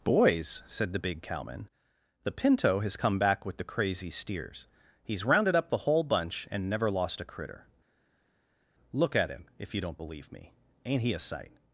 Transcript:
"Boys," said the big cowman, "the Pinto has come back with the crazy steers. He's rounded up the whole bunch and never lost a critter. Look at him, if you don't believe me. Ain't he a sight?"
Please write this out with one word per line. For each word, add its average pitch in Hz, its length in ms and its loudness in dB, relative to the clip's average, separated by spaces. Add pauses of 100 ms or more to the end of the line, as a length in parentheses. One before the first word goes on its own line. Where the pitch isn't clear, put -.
"Boys," 117 600 4
said 95 280 -4
the 98 60 -2
big 85 220 -4
cowman, 67 480 -8 (540)
"the - 80 -2
Pinto 240 480 4
has 101 180 0
come 101 240 2
back 98 260 4
with 95 140 -6
the 90 80 -8
crazy 92 460 -2
steers. - 560 -4 (360)
He's 101 220 -4
rounded 180 300 4
up 165 160 0
the 135 180 0
whole 160 140 4
bunch 92 480 -2
and 95 180 -2
never 107 220 0
lost 90 300 -2
a 87 40 -6
critter. - 420 -12 (1300)
Look 143 220 0
at 87 160 2
him, - 260 -12
if - 160 -10
you 101 80 0
don't 85 180 -6
believe 80 340 -10
me. - 200 -18 (320)
Ain't 127 180 -2
he 117 120 0
a 82 60 -2
sight?" - 320 -4 (220)